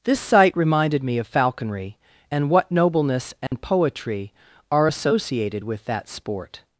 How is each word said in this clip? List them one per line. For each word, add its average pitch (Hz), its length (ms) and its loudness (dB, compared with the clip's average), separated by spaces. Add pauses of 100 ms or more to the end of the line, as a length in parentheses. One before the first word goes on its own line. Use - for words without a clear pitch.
This 262 160 0
sight 190 380 4
reminded 156 460 2
me 120 160 -2
of 113 80 -6
falconry 107 720 -2 (320)
and 147 180 0
what 175 220 4
nobleness 160 720 0
and 127 180 -6
poetry 120 720 -4 (380)
are 151 160 4
associated 120 800 -2
with 107 220 -8
that 113 240 -6
sport. - 540 -10 (160)